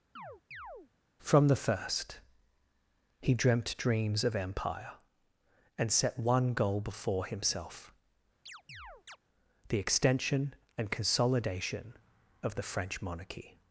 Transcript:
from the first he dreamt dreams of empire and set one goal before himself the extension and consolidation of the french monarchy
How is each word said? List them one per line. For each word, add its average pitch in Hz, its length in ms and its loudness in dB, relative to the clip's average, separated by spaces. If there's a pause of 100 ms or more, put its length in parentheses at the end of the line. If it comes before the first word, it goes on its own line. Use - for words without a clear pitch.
(1200)
from 147 260 6
the 139 100 6
first - 640 -4 (1000)
he 127 140 2
dreamt 117 420 2
dreams 110 480 2
of 113 100 2
empire 92 600 -4 (840)
and 120 140 0
set - 260 2
one 123 360 4
goal 104 260 2
before 98 440 -2
himself - 680 -4 (1800)
the 117 80 0
extension 135 800 2 (220)
and 110 140 -4
consolidation 113 1000 0 (500)
of 113 120 -4
the - 80 -4
french - 380 -6
monarchy - 580 -10 (120)